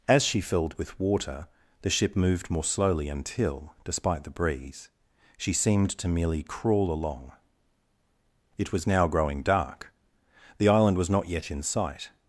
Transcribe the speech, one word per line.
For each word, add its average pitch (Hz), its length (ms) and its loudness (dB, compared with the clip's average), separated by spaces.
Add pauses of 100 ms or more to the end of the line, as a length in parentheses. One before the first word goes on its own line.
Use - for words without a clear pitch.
As 135 160 6
she - 180 0
filled 82 340 0
with - 240 -8
water 92 480 -2 (360)
the 98 60 0
ship - 260 0
moved 90 340 2
more 80 140 -2
slowly 82 460 0
until, 71 640 -4 (100)
despite 85 400 -2
the 76 60 -12
breeze, 69 600 -4 (480)
she - 160 -2
seemed 101 360 2
to - 180 -6
merely 85 360 0
crawl 101 480 0
along. 76 400 -6 (1300)
It 104 160 -4
was 87 140 -2
now 92 200 4
growing 73 360 0
dark 92 500 -2 (640)
the 104 100 4
island 104 300 6
was 87 120 0
not 95 200 0
yet 82 200 -6
in 71 120 -6
sight. 78 480 -4 (180)